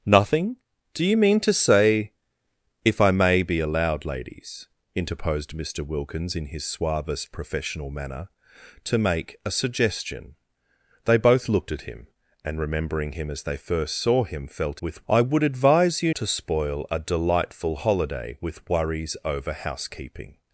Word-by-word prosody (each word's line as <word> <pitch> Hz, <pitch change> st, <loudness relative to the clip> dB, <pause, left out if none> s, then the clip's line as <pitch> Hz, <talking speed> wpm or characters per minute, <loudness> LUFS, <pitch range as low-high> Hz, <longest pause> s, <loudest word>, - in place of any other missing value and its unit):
"Nothing? 155 Hz, -, +5 dB, 0.4 s
Do 165 Hz, -, 0 dB
you 205 Hz, +4 st, +4 dB
mean 210 Hz, -1 st, +6 dB
to 210 Hz, -, +4 dB
say," 110 Hz, -, +5 dB, 0.7 s
"If 110 Hz, -1 st, +3 dB
I 100 Hz, -2 st, +7 dB
may 95 Hz, -1 st, +5 dB
be 85 Hz, -2 st, -1 dB
allowed, 80 Hz, 0 st, 0 dB
ladies," 65 Hz, -3 st, -9 dB, 0.3 s
interposed 75 Hz, -1 st, -4 dB
Mister 80 Hz, 0 st, -6 dB
Wilkins 80 Hz, +4 st, -5 dB
in 80 Hz, -3 st, -5 dB
his -, -, -8 dB
suavest 80 Hz, -2 st, -3 dB
professional 70 Hz, -3 st, -6 dB
manner, 70 Hz, -2 st, -9 dB, 0.6 s
"to 120 Hz, -, +1 dB
make 90 Hz, -7 st, -1 dB
a -, -, -3 dB
suggestion", 120 Hz, -6 st, -1 dB, 0.7 s
they 115 Hz, 0 st, +6 dB
both 120 Hz, +2 st, +5 dB
looked 100 Hz, -5 st, 0 dB
at -, -, -6 dB
him, -, -, -13 dB, 0.4 s
and 75 Hz, +1 st, -5 dB
remembering 80 Hz, -1 st, -3 dB
him 75 Hz, +1 st, -7 dB
as 70 Hz, -, -7 dB
they -, -, -4 dB
first 80 Hz, -3 st, -3 dB
saw 125 Hz, +2 st, +3 dB
him 75 Hz, -9 st, -8 dB
felt 70 Hz, -, -5 dB
with, -, -, -8 dB
"I 115 Hz, +2 st, +6 dB
would 150 Hz, +5 st, +2 dB
advise 150 Hz, +6 st, +5 dB
you 165 Hz, -1 st, +2 dB
to 110 Hz, -, -4 dB
spoil 75 Hz, -6 st, -2 dB
a 80 Hz, -1 st, -1 dB
delightful 85 Hz, -1 st, -1 dB
holiday -, -, -1 dB
with -, -, -8 dB
worries 80 Hz, -2 st, -1 dB
over 70 Hz, -1 st, -4 dB
housekeeping." -, -, -9 dB
85 Hz, 150 wpm, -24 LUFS, 75-120 Hz, 0.7 s, I